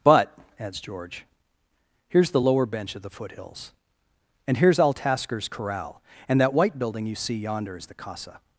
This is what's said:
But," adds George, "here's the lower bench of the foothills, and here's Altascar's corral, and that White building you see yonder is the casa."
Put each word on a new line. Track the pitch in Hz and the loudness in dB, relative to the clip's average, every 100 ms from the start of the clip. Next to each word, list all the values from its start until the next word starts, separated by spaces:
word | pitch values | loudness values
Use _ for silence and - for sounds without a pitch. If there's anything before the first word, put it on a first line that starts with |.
But," | 147 147 98 - _ _ | 8 6 4 -10 _ _
adds | 107 - | -12 -12
George, | - 95 90 - _ _ _ _ _ _ _ _ _ | -12 -12 -12 -16 _ _ _ _ _ _ _ _ _
"here's | 175 180 | 4 4
the | 135 | 2
lower | 127 131 123 | 4 2 0
bench | 110 98 101 | -4 -8 -12
of | |
the | 98 | -14
foothills, | - 107 - 90 - - _ _ _ _ _ _ _ - | -12 -14 -12 -16 -16 -20 _ _ _ _ _ _ _ -2
and | 120 | 4
here's | 180 170 | 6 6
Altascar's | 151 135 143 131 - 113 - | 2 2 -2 -2 -4 -8 -8
corral, | - 104 98 78 - _ - - | -8 -6 -6 -10 -14 _ -20 0
and | 131 | 2
that | 131 | 4
White | 139 202 143 | 4 0 0
building | 117 110 110 | -6 -4 -6
you | 107 | -6
see | - 113 | -6 -6
yonder | 107 107 101 90 | -4 -6 -6 -10
is | - | -16
the | |
casa." | - 104 90 - - _ | -16 -14 -14 -16 -20 _